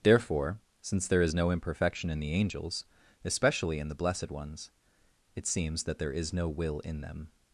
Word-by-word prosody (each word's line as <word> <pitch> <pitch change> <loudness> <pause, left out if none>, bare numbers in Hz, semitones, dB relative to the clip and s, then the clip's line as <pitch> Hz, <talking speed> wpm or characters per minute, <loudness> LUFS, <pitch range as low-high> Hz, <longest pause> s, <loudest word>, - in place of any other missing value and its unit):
Therefore, 105 -6 +6 0.2
since 95 -2 0
there 90 -2 +6
is 85 -1 +3
no 85 0 +4
imperfection 90 +1 0
in 75 -1 -3
the 75 0 -3
angels, 100 0 0 0.4
especially 80 -1 +3
in 75 0 -4
the 75 - -7
blessed 90 +5 -1
ones, 75 +2 -9 0.6
it - - -8
seems 80 -2 +1
that - - -4
there - - -2
is 85 0 -3
no 85 -2 0
will 75 -1 -3
in 75 -2 -7
them. 75 +2 -11
80 Hz, 185 wpm, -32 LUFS, 75-90 Hz, 0.6 s, Therefore